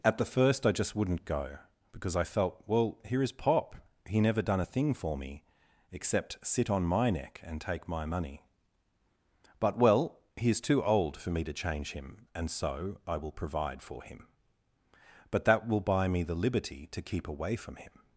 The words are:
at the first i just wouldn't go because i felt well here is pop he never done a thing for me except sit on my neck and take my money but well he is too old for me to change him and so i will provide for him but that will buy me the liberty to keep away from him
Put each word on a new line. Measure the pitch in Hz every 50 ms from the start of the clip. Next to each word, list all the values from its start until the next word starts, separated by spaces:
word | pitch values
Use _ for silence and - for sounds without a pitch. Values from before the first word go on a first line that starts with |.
| -
at | 113 107
the | - 117
first | - - 135 131 135 131 - -
i | 113
just | - - 104 - -
wouldn't | 104 107 90 87 82 -
go | - 80 71 69 65 71 67 - _ _ _ _ _
because | - - - 92 85
i | 87 82
felt | - - 110 95 87 - - -
well | - 107 117 117 107 - - -
here | 95 120 131
is | 135 117 -
pop | - - 139 160 147 - - - - - _ _ _ _
he | - 98 107
never | 107 110 107 110
done | 92 107 98 95
a | 87 -
thing | - 127 143 151 127
for | - - 80 76
me | 69 67 67 71 76 _ _ _ _ _ _ _ _ _ _
except | 90 90 - - - 98 - - - - -
sit | - - - 120 -
on | 101 95 87
my | 85 87 104 123 123
neck | 92 73 - - _ - -
and | 76 80 78
take | - - 90 80 -
my | - 85 80 78
money | 76 85 90 85 69 69 - _ _ _ _ _ _ _ _ _ _ _ _ _ _ _ _ _ _ _ _ _ - - _
but | 107 104 -
well | 113 120 117 104 120 170 - - _ _ _ _
he | - 117 120
is | 107 -
too | - - 143 135 -
old | 104 110 107 87 76 71
for | - - 98
me | 85 82 80
to | 78 73
change | - - 87 78 73 71 - -
him | 76 67 67 - - - _ _
and | 85 82 80
so | - - - 78 67 71 87 98 101 - _
i | - 85
will | 76 73 78
provide | - - 85 76 71 78 76 71 65 65
for | - - - 60 -
him | - - - - _ _ _ _ _ _ _ _ _ _ _ _ _ _ - - - - - - -
but | - 107 -
that | 110 113 107 110
will | 117 107 104
buy | 98 - 95 95 95
me | 92 90 87
the | 85 80 85
liberty | 82 90 127 123 107 - - 78 69 73 -
to | - -
keep | 87 - - 85 -
away | - 76 71 78 92 117
from | 113 - - -
him | - - - _ - _ _ _